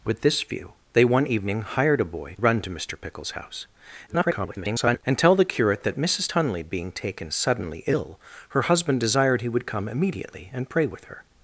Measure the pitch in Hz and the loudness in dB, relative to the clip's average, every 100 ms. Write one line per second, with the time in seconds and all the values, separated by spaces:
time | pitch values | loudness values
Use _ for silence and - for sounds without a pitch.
0 | 113 104 147 - - - - - _ 120 | -2 0 2 0 -4 -10 -10 -20 _ 4
1 | 120 127 143 110 98 107 104 - 151 143 | 6 4 2 0 0 -4 -2 0 2 2
2 | 87 80 73 95 117 113 92 82 - - | 0 -4 -10 0 2 2 -2 -8 -10 -10
3 | - - - - - - - _ - - | -12 -10 -10 -10 -12 -14 -16 _ -20 -20
4 | - 170 - - 90 98 95 113 117 127 | -4 0 0 0 -6 -4 -2 2 2 2
5 | - 131 165 190 185 - 107 101 107 127 | 0 4 6 6 2 4 2 2 0 -2
6 | 170 - - 175 151 90 80 92 90 - | -2 -2 -2 0 0 -2 -4 -4 -4 -6
7 | 104 - 82 - - 120 87 78 - - | -8 -6 -8 -2 0 0 -2 -6 -2 -2
8 | 73 87 - - - 135 120 170 170 135 | -2 -14 -20 -20 -4 -2 2 2 2 0
9 | 113 131 135 123 120 120 - 107 104 127 | 2 4 4 2 0 -2 -2 -6 -4 -2
10 | 190 113 - - 90 127 127 165 139 - | -2 -2 -10 -12 -10 -8 -2 0 0 -4
11 | - - - _ | -14 -18 -20 _